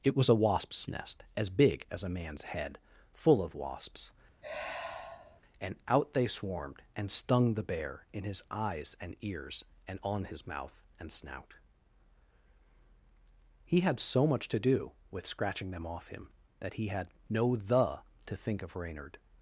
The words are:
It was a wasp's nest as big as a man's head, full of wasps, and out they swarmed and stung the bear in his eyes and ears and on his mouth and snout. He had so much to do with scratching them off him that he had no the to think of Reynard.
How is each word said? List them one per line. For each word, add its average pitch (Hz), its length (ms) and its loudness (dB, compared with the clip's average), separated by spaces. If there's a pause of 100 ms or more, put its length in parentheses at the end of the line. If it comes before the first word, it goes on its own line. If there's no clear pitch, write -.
It 139 120 4
was 131 140 6
a 120 60 10
wasp's 104 520 2
nest - 360 -8 (140)
as 104 140 -2
big 95 400 4
as 82 120 -6
a 92 60 -4
man's 80 320 -6
head, 71 380 -6 (340)
full 131 300 6
of 78 100 -6
wasps, - 580 -8 (1500)
and 98 160 -6 (100)
out 135 260 4
they 123 140 2
swarmed 85 540 -2 (140)
and 101 140 -4
stung 123 440 4
the 107 100 -2
bear 78 480 -6
in 98 140 -8
his 104 260 -6
eyes 95 480 -4
and 90 220 -10
ears 82 440 -8 (220)
and 92 160 -10
on 98 220 -2
his - 220 -10
mouth 71 360 -10 (160)
and 78 140 -12
snout. 67 420 -12 (2000)
He 175 160 4
had 175 200 2
so 131 260 4
much 139 220 0
to 113 100 -2
do 98 340 2 (180)
with 95 160 -8
scratching 98 440 -4
them 82 160 -8
off 82 220 -8
him - 220 -14 (300)
that 95 140 -8
he 110 120 -4
had 95 220 -4 (200)
no 117 280 2
the 101 440 2 (240)
to 98 120 -8
think 104 260 -4
of 85 120 -12
Reynard. 78 440 -10 (240)